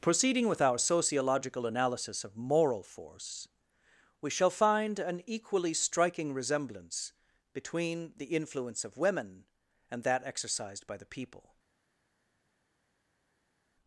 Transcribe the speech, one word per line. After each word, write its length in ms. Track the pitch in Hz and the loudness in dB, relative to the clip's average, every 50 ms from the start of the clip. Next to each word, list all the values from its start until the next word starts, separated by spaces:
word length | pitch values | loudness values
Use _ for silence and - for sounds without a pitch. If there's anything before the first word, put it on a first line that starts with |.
Proceeding 460 | - 170 170 - - 262 247 254 240 | 4 4 4 4 4 4 4 4 2
with 160 | 214 165 - 147 | 2 4 4 4
our 160 | 131 123 120 | 4 4 4
sociological 880 | - - 175 170 165 - 147 139 131 131 131 139 127 131 - 127 120 | 2 4 4 4 4 2 2 2 2 4 2 2 0 -4 -4 -2 -2
analysis 560 | 113 110 123 127 127 123 120 - - 98 - - | -2 2 2 2 2 2 -2 -6 -8 -8 -8 -10
of 120 | 101 98 | -10 -10
moral 460 | 107 120 127 143 160 165 139 120 98 | -8 -2 2 4 4 4 4 2 -2
force, 680 | 90 - - - 85 73 - - - - - - - _ _ _ _ _ _ _ _ _ _ _ _ _ _ _ | -6 -12 -16 -16 -16 -16 -16 -16 -14 -14 -12 -14 -14 _ _ _ _ _ _ _ _ _ _ _ _ _ _ _
we 120 | - 143 | -6 -4
shall 180 | - - 185 180 | 2 4 2 2
find 480 | 175 - 214 214 214 214 214 214 208 | 4 4 4 4 6 4 0 -2 -4
an 240 | 196 151 180 175 175 180 | -4 -4 -4 -4 -6 -6
equally 480 | - 220 220 - - 202 190 175 170 160 | -8 -8 -8 -4 0 0 2 2 2 0
striking 580 | - - - - 170 170 180 175 - 160 147 135 | 0 -2 0 4 4 4 4 2 -2 -4 -2 -2
resemblance 800 | 131 123 120 147 147 147 120 104 95 87 82 - - - - _ _ _ _ _ _ _ _ _ | -4 0 0 0 0 0 -4 -8 -12 -12 -10 -10 -10 -10 -10 _ _ _ _ _ _ _ _ _
between 600 | 139 - - - 170 170 165 165 170 165 160 - | -12 -10 -4 -4 -2 -2 -2 -4 -6 -8 -10 -12
the 160 | - 143 - 165 | -14 -6 -2 -2
influence 500 | 160 156 - - 139 123 120 110 - - | -2 -2 -2 -4 -6 -6 -4 -6 -6 -8
of 140 | 107 - | -8 -4
Women 480 | 123 165 196 190 160 113 98 92 92 - _ _ _ _ _ _ _ _ _ | 0 0 2 2 0 -6 -8 -14 -20 -20 _ _ _ _ _ _ _ _ _
and 100 | 123 120 | -10 -4
that 240 | 113 135 127 127 - | 0 0 0 0 0
exercised 600 | 135 - - - 110 - - 113 98 101 - - | -6 -8 -8 -4 -4 -4 -4 -4 -8 -12 -14 -12
by 100 | - 104 | -10 -12
the 80 | 98 101 | -12 -12
People. 480 | _ - 135 123 - - - _ _ _ _ _ _ _ _ _ _ _ _ _ _ _ _ _ _ _ _ _ _ _ _ _ _ _ _ _ _ _ _ _ _ _ _ _ _ _ _ _ _ _ _ _ _ _ _ _ | _ -12 -12 -12 -12 -14 -20 _ _ _ _ _ _ _ _ _ _ _ _ _ _ _ _ _ _ _ _ _ _ _ _ _ _ _ _ _ _ _ _ _ _ _ _ _ _ _ _ _ _ _ _ _ _ _ _ _